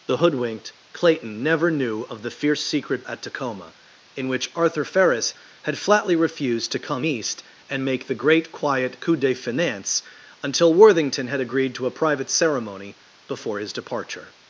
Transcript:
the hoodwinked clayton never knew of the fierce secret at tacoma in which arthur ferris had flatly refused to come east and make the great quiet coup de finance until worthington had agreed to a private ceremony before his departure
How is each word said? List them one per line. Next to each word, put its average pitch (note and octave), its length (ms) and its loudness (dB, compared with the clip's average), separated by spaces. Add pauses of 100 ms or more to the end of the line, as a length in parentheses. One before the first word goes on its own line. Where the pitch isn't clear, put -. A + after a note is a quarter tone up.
the B2+ 100 0
hoodwinked B2 560 0 (200)
clayton B2 500 0
never D#3+ 260 2
knew B2 400 -2
of A2 120 -10
the A2+ 100 -6
fierce D3 320 0
secret C3 460 -4
at A#2 140 -10
tacoma G2 500 -8 (440)
in C3 120 -4
which B2+ 260 -2
arthur E3 300 2
ferris D#3 500 2 (280)
had - 160 -4
flatly G3+ 380 4
refused D3 560 0
to D#3 60 -2
come C#3 280 -4
east B2+ 380 -4 (260)
and C3+ 160 -4
make C3 220 -2
the C3 80 -2
great D#3+ 360 2
quiet C3+ 500 -2
coup E3+ 160 2
de C3 160 2
finance B2 720 -4 (400)
until D#3+ 300 4
worthington E3 540 6
had C3+ 140 -4
agreed B2+ 340 -2
to B2+ 120 -4
a A#2+ 40 0
private C#3+ 380 -2
ceremony G#2+ 680 -2 (300)
before A2+ 320 -6
his G#2 140 -8
departure G2+ 600 -10 (160)